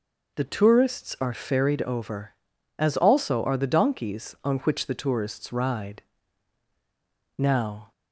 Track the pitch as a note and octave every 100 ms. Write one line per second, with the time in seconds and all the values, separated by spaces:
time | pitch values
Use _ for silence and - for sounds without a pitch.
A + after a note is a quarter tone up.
0 | _ _ _ - C3+ - G#3+ A#3 B3+ -
1 | - - B2+ A#2+ - C3 C#3 C#3+ - A#2+
2 | A2 G#2 G#2 _ _ _ _ - D#3 -
3 | F#3+ C#4 - A#2 - C3+ C3+ D#3 B3 C4+
4 | G#2+ G#2 - - C#3 C#3 - - - -
5 | C#3 A#2+ G#2 - - A#2+ B2+ A#2 G2+ G2
6 | _ _ _ _ _ _ _ _ _ _
7 | _ _ _ - C#3 C3 G#2+ G#2 G#2+ _
8 | _